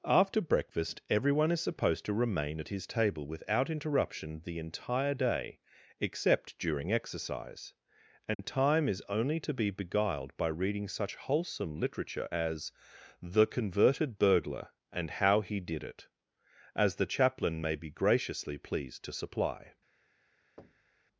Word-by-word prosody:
After 195 +3 +5
breakfast 85 - -1
everyone 145 +8 +4
is 170 -1 +1
supposed 165 - 0
to 105 - 0
remain 90 -10 0
at 80 - -7
his 95 -2 -4
table 100 - 0
without 105 - 0
interruption 145 - -1
the 85 -1 -6
entire 125 - -1
day, 130 -3 -1 0.4
except - - +1
during 80 +1 -1
exercise, 115 +1 -4 0.5
and - - -3
time 145 +3 +3
is 100 -4 -2
only 125 +11 +1
to 150 - -2
be 110 -7 0
beguiled 95 -7 -2
by 80 - +1
reading 100 +5 -1
such 100 0 -3
wholesome 140 - -2
literature - - -3
as 80 -2 -2 0.5
"The 110 +5 +5
Converted 115 - +2
Burglar, 100 -1 +3 0.2
and 85 -2 -3
how 100 +6 +5
he 105 0 -4
did 80 -4 -5
it," - - -12 0.7
as - - +3
the - - +1
chaplain 130 -11 +2
may 80 -1 0
be 80 0 -10
graciously 75 0 +1
pleased 65 -2 -6
to - - -8
supply. - - -4
100 Hz, 135 wpm, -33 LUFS, 80-130 Hz, 0.7 s, After